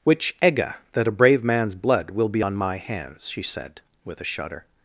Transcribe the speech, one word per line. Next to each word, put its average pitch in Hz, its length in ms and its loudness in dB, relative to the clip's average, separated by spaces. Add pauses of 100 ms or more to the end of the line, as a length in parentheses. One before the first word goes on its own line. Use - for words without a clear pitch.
"Which - 380 2
egga 143 360 2 (160)
that 113 140 0
a 113 40 0
brave 123 320 6
man's 117 320 0
blood 92 340 0
will 107 200 -2
be 107 120 -2
on 98 160 0
my 95 220 -4
hands," 82 520 -10
she - 160 -8
said, - 380 -8 (240)
with 87 160 -12
a - 80 -8
shudder. 78 380 -10 (180)